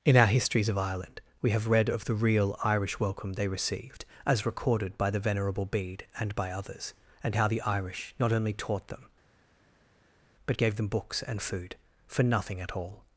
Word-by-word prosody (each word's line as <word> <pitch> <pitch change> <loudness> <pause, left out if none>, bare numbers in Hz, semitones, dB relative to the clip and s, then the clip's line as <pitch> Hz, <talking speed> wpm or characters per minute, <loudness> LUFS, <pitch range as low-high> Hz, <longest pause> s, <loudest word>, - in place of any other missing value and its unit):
In 140 -5 +8
our 120 - +12
Histories 115 -1 +4
of 100 -3 +1
Ireland 95 -1 -4 0.2
we - - +4
have 110 +1 +1
read 110 -1 +5
of 115 -2 -1
the 115 - 0
real 105 -2 +3
Irish 105 -3 +1
welcome 100 -2 -2
they 100 +1 -1
received 95 -1 -2 0.2
as 115 -7 +3
recorded 105 -7 0
by 100 0 +1
the 105 - 0
Venerable 100 -2 -1
Bede 95 -2 -4
and 105 -3 -2
by 100 -3 -2
others 95 +1 -7 0.3
and 110 - -1
how 105 -1 +5
the 115 +1 +1
Irish, 100 -4 -3
not 120 -3 +2
only 110 -2 +1
taught 105 -2 -4
them, - - -13 1.4
but - - 0
gave 110 -3 +3
them 110 -2 -1
books 100 - -2
and 115 -7 -5
food 90 -2 -4 0.3
for - - +1
nothing 105 -6 +1
at 90 +2 -7
all! 90 +3 -8
105 Hz, 190 wpm, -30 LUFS, 95-115 Hz, 1.4 s, our